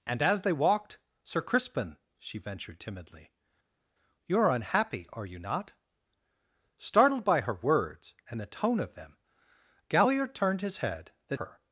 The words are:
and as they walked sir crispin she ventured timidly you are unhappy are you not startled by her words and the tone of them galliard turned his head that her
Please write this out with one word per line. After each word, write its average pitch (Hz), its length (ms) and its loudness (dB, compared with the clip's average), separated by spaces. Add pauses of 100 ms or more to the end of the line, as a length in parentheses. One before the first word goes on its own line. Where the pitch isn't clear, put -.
and 120 180 -4
as 185 180 2
they 190 120 0
walked 170 440 0 (260)
sir - 180 -2
crispin 120 560 -2 (200)
she - 220 -12
ventured 95 400 -12
timidly 87 520 -14 (960)
you 185 120 0
are 202 120 4
unhappy 120 640 -2
are 107 120 -6
you 90 120 -10
not 120 340 -6 (1040)
startled 262 480 4
by 170 160 4
her 110 140 -2
words 101 600 -2 (140)
and 117 100 -8
the 104 80 -8
tone 226 340 -2
of 95 140 -6
them 78 220 -16 (720)
galliard 269 460 2
turned 190 260 0
his 196 180 -6
head 82 340 -4 (160)
that 139 100 -2
her - 220 -10 (120)